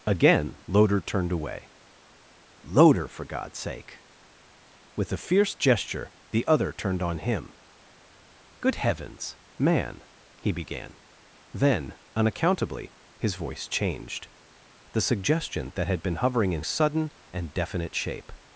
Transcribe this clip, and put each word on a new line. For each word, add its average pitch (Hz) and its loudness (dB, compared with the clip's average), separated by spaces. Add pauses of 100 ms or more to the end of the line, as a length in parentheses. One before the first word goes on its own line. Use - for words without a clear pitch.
Again 101 4
Loder 101 6
turned 90 -2
away. 76 -4 (920)
"Loder 98 6
for - -10
God's 65 -8
sake" - -10 (920)
With 98 -2
a 92 -4
fierce 196 2
gesture - 0 (200)
the 113 0
other 110 2
turned 92 -2
on 85 -2
him. 104 -4 (1080)
"Good 254 2
heavens! - -4 (220)
man" 90 0 (380)
he 107 2
began. 78 -8 (560)
Then 95 0 (160)
unaccountably 110 0 (260)
his 101 -2
voice 73 -8
changed. 65 -4 (640)
The 113 0
suggestion 104 -2
that 87 -2
had 87 -2
been 90 -2
hovering 120 0
in 78 -2
sudden 151 -2 (220)
and 85 -6
definite 85 -4
shape. - -6 (240)